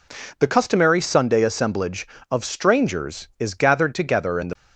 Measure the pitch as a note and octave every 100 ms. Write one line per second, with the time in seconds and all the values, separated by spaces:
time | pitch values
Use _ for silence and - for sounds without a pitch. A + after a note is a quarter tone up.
0 | _ - - - C#3 A#3+ - G3 E3 F3
1 | - D#3 B2 A2+ A2 - A2+ G2 F2+ F#2+
2 | - - _ B2+ - - F3+ B3+ G#3 F2
3 | C#2+ - - _ A2+ - C#3 C#3 D#3+ B2+
4 | D#3 A2+ F2+ F2 F2 - _